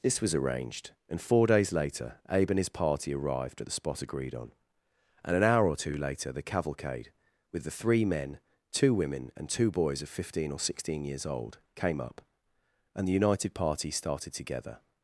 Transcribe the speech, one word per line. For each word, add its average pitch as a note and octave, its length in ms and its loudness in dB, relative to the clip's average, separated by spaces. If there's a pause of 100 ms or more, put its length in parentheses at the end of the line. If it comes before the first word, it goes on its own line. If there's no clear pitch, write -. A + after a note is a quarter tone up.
This B2+ 180 2
was F#2+ 120 2
arranged, B1+ 580 -2 (160)
and E2+ 140 -4
four A#2 240 6
days G#2 260 6
later C#2+ 580 -4
Abe F#2+ 220 4
and F#2+ 80 4
his F2+ 100 0
party D2+ 440 0
arrived C2+ 480 -2
at - 60 -8
the - 120 -6
spot C#2+ 240 -4
agreed C2 320 -6
on, A#1 200 -10 (720)
and F2 100 2
an F#2+ 80 6
hour A2+ 240 6
or D2 80 2
two D2 180 -4
later C#2 380 -4
the C#2 100 -6
cavalcade, C#2+ 720 -4 (400)
with F2 140 -6
the D#2 100 -8
three A2+ 300 2
men, C#2+ 340 -2 (320)
two C3+ 220 4
women, C#2 420 -2
and D2+ 140 -10
two A2+ 200 2
boys D2+ 320 0
of D2 60 -10
fifteen D#2 440 -4
or C#2 80 -8
sixteen - 440 -4
years C#2 220 -6
old, B1 320 -6 (180)
came D#2+ 240 0
up, A#1+ 220 -10 (760)
and F#2+ 120 -2
the F#2 100 4
united G2+ 360 4
party D2+ 380 -2
started C#2+ 400 -4
together. B1 480 -10 (240)